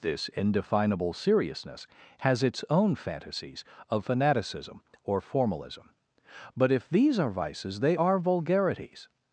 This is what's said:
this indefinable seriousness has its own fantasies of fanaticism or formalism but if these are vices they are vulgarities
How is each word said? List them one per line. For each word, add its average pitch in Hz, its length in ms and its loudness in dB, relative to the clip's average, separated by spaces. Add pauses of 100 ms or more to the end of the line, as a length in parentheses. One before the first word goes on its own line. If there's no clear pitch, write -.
this 76 280 -4
indefinable 101 840 0
seriousness 123 760 -2 (320)
has 127 240 2
its 123 260 0
own 175 260 4
fantasies - 680 -10 (240)
of 107 160 0
fanaticism 127 800 0 (220)
or 98 160 0
formalism 92 720 -4 (680)
but 127 140 4
if 131 180 2
these 240 300 4
are 135 120 2
vices 95 500 -6
they 156 160 2
are 180 240 2
vulgarities 180 920 0 (240)